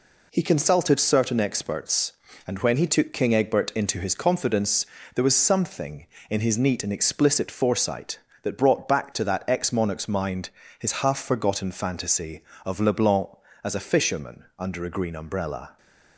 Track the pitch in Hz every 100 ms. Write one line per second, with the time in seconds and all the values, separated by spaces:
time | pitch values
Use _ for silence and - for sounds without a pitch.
0 | _ _ _ - 160 156 - 180 156 135
1 | - 135 123 120 104 - - 78 - -
2 | - _ _ - - 98 120 123 170 -
3 | - - 123 110 107 107 98 110 101 95
4 | 92 - 180 180 123 104 101 - - -
5 | - - 131 - - 190 175 - 73 73
6 | - - - 107 113 107 135 123 101 95
7 | - - 143 - - - 123 120 - 64
8 | - - _ _ 101 98 135 120 - 139
9 | - - 101 95 - 123 - 117 107 92
10 | - 101 95 92 90 _ - - - -
11 | 135 139 - 123 104 98 95 - 92 87
12 | 87 - 80 80 _ - 95 95 107 98
13 | 107 98 - - _ - 104 101 - 170
14 | - 85 64 60 - - 92 87 87 95
15 | 87 80 80 95 80 65 67 _ _ _
16 | _